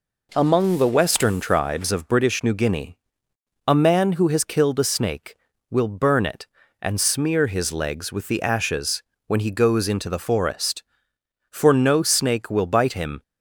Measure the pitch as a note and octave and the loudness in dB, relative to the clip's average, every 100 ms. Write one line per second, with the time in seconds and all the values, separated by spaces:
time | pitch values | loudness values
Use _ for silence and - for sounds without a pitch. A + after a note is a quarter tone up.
0 | _ _ _ D3 D3+ E3 F#3+ E3+ B2+ B2 | _ _ _ 0 2 4 2 2 2 4
1 | F3 - A2+ F#2+ - F2 C#2+ D2+ F2+ F#2+ | 2 2 0 0 2 0 0 -4 -4 -4
2 | D#2+ B2 B2+ - A#2 G#2 A#2 E2 C#2+ - | 0 0 0 0 -2 0 -2 -2 -6 -18
3 | _ _ _ _ _ _ - D3 D#3+ F3 | _ _ _ _ _ _ 0 4 4 2
4 | G3 F3 F3 D3+ - - C#3+ C3+ B2+ - | 0 0 0 0 -2 0 0 2 -2 0
5 | A2 D2 - _ _ _ _ A#2+ A2+ G2+ | -2 -4 -14 _ _ _ _ -2 -2 0
6 | C#3 C#3 F2+ - - _ _ _ - G2+ | 2 2 0 -4 -20 _ _ _ -4 0
7 | - - D#3 D#3+ C#3 F#2 D#2+ D#2+ D2+ D2+ | 0 0 0 0 0 -2 -4 -4 -4 -6
8 | F2 G2 - A#2 - A2+ - D2+ D2 - | -8 -8 -4 -2 0 -2 -2 -4 -4 -8
9 | _ _ _ G#2+ G#2+ G2 A#2 A2+ G2 G2+ | _ _ _ -2 -2 2 2 2 0 -4
10 | F#2 F2 - A2+ E2+ - - - _ _ | -4 -6 -2 0 -2 -4 -6 -8 _ _
11 | _ _ _ _ _ - D3+ C3+ C3 D3+ | _ _ _ _ _ 2 4 4 2 2
12 | D#3+ - C3+ A#2 - G#2 F2+ A2+ B2+ F#2 | 0 0 0 -4 -2 -2 2 2 0 -2
13 | D#2 C#2+ _ _ | -8 -8 _ _